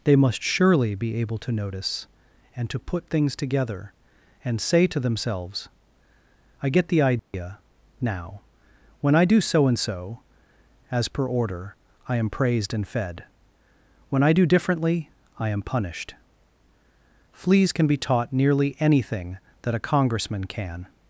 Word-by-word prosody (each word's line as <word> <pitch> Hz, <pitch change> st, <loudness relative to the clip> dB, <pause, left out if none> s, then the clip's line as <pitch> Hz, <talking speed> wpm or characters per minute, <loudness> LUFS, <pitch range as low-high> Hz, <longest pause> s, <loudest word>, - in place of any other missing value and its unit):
They 145 Hz, -2 st, +7 dB
must 135 Hz, -5 st, +4 dB
surely 155 Hz, -, +4 dB
be 115 Hz, +2 st, -4 dB
able 115 Hz, -1 st, -3 dB
to 120 Hz, -, -6 dB
notice, 100 Hz, -4 st, -4 dB, 0.5 s
and 120 Hz, -2 st, -5 dB
to 135 Hz, -, -5 dB
put 175 Hz, +7 st, -6 dB
things 150 Hz, -5 st, +1 dB
together, 120 Hz, -8 st, -3 dB, 0.5 s
and 115 Hz, -3 st, -2 dB
say 170 Hz, -, +4 dB
to 160 Hz, -3 st, -3 dB
themselves, 105 Hz, -6 st, -4 dB, 0.9 s
"I 140 Hz, -, 0 dB
get 175 Hz, +5 st, +2 dB
the 165 Hz, -4 st, +4 dB
idea, 105 Hz, -7 st, -2 dB, 0.4 s
now: 100 Hz, -4 st, -5 dB, 0.6 s
when 145 Hz, +1 st, +4 dB
I 170 Hz, +2 st, +7 dB
do 215 Hz, +4 st, +6 dB
so 155 Hz, -5 st, +4 dB
and 120 Hz, -2 st, +2 dB
so, 105 Hz, +1 st, -4 dB, 0.7 s
as 120 Hz, -2 st, 0 dB
per 135 Hz, -, -3 dB
order, 110 Hz, -6 st, -4 dB, 0.3 s
I 125 Hz, -, -1 dB
am 110 Hz, -2 st, -1 dB
praised 120 Hz, -3 st, -1 dB
and 105 Hz, -3 st, -3 dB
fed; 100 Hz, -10 st, -6 dB, 0.8 s
when 135 Hz, -, +2 dB
I 150 Hz, +3 st, +6 dB
do 185 Hz, +2 st, +6 dB
differently 170 Hz, -2 st, +1 dB, 0.3 s
I 110 Hz, -, -2 dB
am 100 Hz, -1 st, -3 dB
punished." 100 Hz, -10 st, -5 dB, 1.2 s
Fleas 190 Hz, 0 st, +3 dB
can 160 Hz, -2 st, +3 dB
be 145 Hz, -1 st, +2 dB
taught 125 Hz, -1 st, 0 dB
nearly 140 Hz, +1 st, +2 dB
anything 110 Hz, -, +1 dB, 0.2 s
that 120 Hz, -, -2 dB
a 115 Hz, -, -2 dB
Congressman 115 Hz, -8 st, 0 dB
can. 90 Hz, -2 st, -9 dB
120 Hz, 150 wpm, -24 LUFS, 105-145 Hz, 1.2 s, They